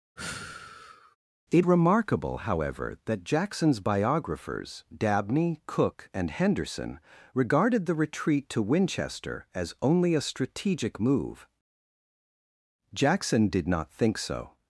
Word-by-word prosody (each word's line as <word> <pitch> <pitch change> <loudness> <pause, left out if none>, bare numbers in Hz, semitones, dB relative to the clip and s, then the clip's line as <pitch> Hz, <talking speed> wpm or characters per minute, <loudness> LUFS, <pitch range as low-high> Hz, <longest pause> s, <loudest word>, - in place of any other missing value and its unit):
It 170 +3 +6
remarkable, 175 - +3
however, - - -4
that 110 -4 -3
Jackson's 150 - +1
biographers, 105 - -2
Dabney, 115 +11 +1
Cook, - - -1
and 90 -4 -3
Henderson, 75 - -2 0.3
regarded 185 - +3
the 175 - +1
retreat 150 -2 0
to 115 - -1
Winchester 160 - -1
as 90 -2 -5
only 175 0 +4
a 150 - +2
strategic 130 - -3
move. 130 +2 0 1.5
Jackson 105 -3 +3
did 95 -2 -1
not 85 -3 -1
think - - 0
so. - - -6
135 Hz, 100 wpm, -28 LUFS, 100-170 Hz, 1.5 s, It